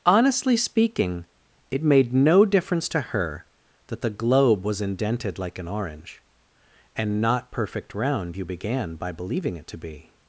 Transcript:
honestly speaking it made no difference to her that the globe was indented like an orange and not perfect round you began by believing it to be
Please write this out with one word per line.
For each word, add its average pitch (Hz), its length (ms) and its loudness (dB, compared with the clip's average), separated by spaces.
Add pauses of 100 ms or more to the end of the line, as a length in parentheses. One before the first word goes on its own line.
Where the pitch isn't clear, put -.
honestly 247 520 4
speaking 98 680 0 (440)
it 143 140 -4
made 139 300 4
no 156 300 6
difference 185 460 0
to 151 120 -2
her 85 440 -4 (420)
that 113 120 -8
the 117 100 -2
globe 117 540 2
was 104 160 -2
indented 104 580 -2
like 90 200 -8
an 87 100 -10
orange 85 540 -8 (760)
and 107 240 -2
not 120 320 -2
perfect - 420 -6
round 104 420 -4
you 95 80 -6
began 92 520 -6
by 90 160 -8
believing 95 440 -4
it 78 120 -14
to - 80 -12
be 80 360 -14 (160)